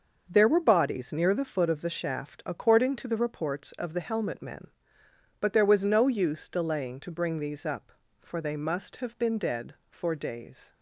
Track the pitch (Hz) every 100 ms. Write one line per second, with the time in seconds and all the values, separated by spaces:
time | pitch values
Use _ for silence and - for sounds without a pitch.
0 | _ _ _ 202 220 330 302 185 139 107
1 | 123 147 175 208 277 - 170 151 170 -
2 | 151 127 135 - - 175 - 226 254 262
3 | 226 220 233 - 151 143 - - 170 170
4 | 165 226 208 131 135 - - _ _ _
5 | _ _ _ _ 208 220 202 208 202 214
6 | 269 226 170 156 - 180 165 156 127 131
7 | - 165 170 160 147 147 156 131 _ _
8 | _ _ - 170 147 147 156 180 - -
9 | 240 _ 233 226 160 120 127 - _ -
10 | 175 160 147 117 90 131 - _